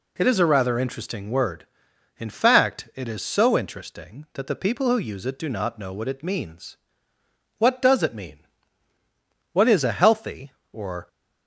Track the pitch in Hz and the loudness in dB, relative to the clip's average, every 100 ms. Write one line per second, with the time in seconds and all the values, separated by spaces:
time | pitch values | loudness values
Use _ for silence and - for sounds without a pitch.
0 | _ - 202 202 170 139 123 120 127 - | _ 0 0 4 4 4 4 0 -2 -4
1 | - 107 101 131 110 80 - _ _ _ | -8 -8 -4 -2 -2 -4 -18 _ _ _
2 | _ _ 113 - 233 240 107 - - - | _ _ -10 0 4 4 4 -4 -14 -10
3 | 120 110 - - 240 175 95 95 - - | -8 -6 -4 2 4 2 -2 -10 -14 -14
4 | 78 117 156 - - 139 196 240 262 247 | -14 -16 -12 -10 -6 -2 -2 0 0 0
5 | 123 98 110 139 156 104 107 - 98 95 | -2 -4 -6 -6 -6 -2 -4 -4 -8 -4
6 | 117 135 170 190 87 82 - - _ _ | -6 -6 -4 -4 -6 -12 -18 -20 _ _
7 | _ _ _ _ _ _ 226 - 254 240 | _ _ _ _ _ _ 2 4 2 2
8 | 151 107 87 73 _ _ _ _ _ _ | 0 -4 -10 -14 _ _ _ _ _ _
9 | _ _ _ _ _ 180 226 190 127 95 | _ _ _ _ _ 2 4 4 2 4
10 | 185 220 - 76 139 _ _ 120 98 87 | 4 4 -4 -10 -14 _ _ -10 -6 -8
11 | - _ _ _ | -10 _ _ _